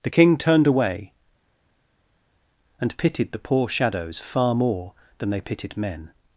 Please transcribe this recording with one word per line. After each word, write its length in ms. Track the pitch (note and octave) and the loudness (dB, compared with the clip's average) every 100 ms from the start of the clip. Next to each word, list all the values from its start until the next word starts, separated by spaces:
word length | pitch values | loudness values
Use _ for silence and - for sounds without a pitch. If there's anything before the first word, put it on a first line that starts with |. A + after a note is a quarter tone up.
The 60 | C3 | 0
king 300 | - E3+ D3+ | 6 6 6
turned 300 | E3 D#3+ D3 | 4 4 4
away, 440 | C3 A2 F2+ G2 _ _ _ _ _ _ _ _ _ _ _ _ _ _ _ _ _ | 4 0 -4 -12 _ _ _ _ _ _ _ _ _ _ _ _ _ _ _ _ _
and 160 | B2 - | -6 -2
pitied 360 | E3+ - A2 | -4 -2 -6
the 80 | - | -6
poor 280 | - C3 A#2+ | -2 0 0
Shadows 520 | - B2 F#2 E2 E2+ | -2 -2 -2 -8 -12
far 340 | - C3 B2 | -6 -2 0
more 380 | A#2 B2 F#2 F2+ _ _ _ | 0 0 -2 -8 _ _ _
than 120 | G2+ | -6
they 80 | G2+ | -4
pitied 360 | - A#2 G2+ - | -6 -8 -8 -6
men. 360 | G#2 D#2+ D#2+ _ _ | -8 -8 -16 _ _